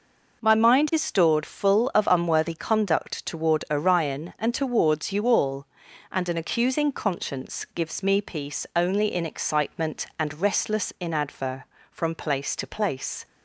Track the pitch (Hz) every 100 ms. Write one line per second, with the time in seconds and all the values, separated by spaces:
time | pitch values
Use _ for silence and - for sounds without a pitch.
0 | _ _ _ _ 220 220 226 254 302 320
1 | - - 165 156 - - 196 202 214 214
2 | 202 175 175 160 160 165 - 220 202 165
3 | - - - 160 160 156 - 147 175 175
4 | 147 139 165 - 233 - 262 240 160 156
5 | - 196 226 220 139 135 - _ - -
6 | - - 175 165 165 - 247 262 294 -
7 | 202 175 - 135 - - - - 165 -
8 | 190 196 - 160 143 - - 175 175 202
9 | 208 175 170 - - 151 143 - 160 -
10 | - - 151 147 196 196 - 214 - -
11 | 170 160 147 - 135 131 - _ _ -
12 | 165 165 - 139 139 - - - 202 131
13 | - - - _